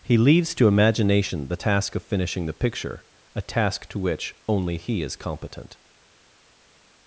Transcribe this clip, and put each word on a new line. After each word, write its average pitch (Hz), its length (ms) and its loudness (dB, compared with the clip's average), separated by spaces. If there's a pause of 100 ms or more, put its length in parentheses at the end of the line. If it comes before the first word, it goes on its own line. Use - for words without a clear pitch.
He 120 160 2
leaves 160 380 4
to 120 120 4
imagination 101 800 2
the 87 100 -4
task 101 400 -2
of - 80 -4
finishing 92 440 -4
the 78 60 -4
picture, - 520 -6 (300)
a 107 60 -4
task - 480 -2
to 107 100 -8
which 90 360 -4 (120)
only 90 300 0
he 95 260 -4
is 71 140 -6
competent. - 640 -10 (1300)